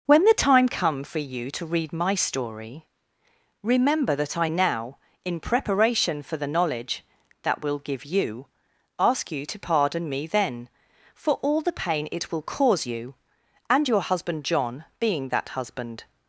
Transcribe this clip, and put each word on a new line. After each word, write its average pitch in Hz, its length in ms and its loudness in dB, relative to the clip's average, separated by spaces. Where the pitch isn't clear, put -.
When 311 200 8
the 440 80 8
time 262 340 6
come 151 360 0
for - 160 -6
you 127 320 -6
to - 140 -8
read 160 280 -2
my 175 220 0
story, 117 720 -6
remember 254 540 4
that 143 200 -2
I 165 140 0
now, 151 500 -2
in 170 160 -4
preparation 214 840 0
for 156 140 -6
the 143 120 -4
knowledge 147 560 -2
that - 200 -2
will 147 160 -2
give 139 280 -6
you, 139 400 -2
ask 226 320 2
you 147 160 -4
to - 120 -12
pardon 165 500 2
me 143 180 -4
then 143 420 -2
for - 280 0
all 294 180 2
the 339 120 0
pain 156 400 -2
it - 200 -6
will 160 100 -2
cause 247 440 2
you 120 280 -6
and 269 180 2
your 220 120 4
husband 165 460 -2
John 139 400 -2
being 165 280 0
that - 220 -2
husband. 120 540 -8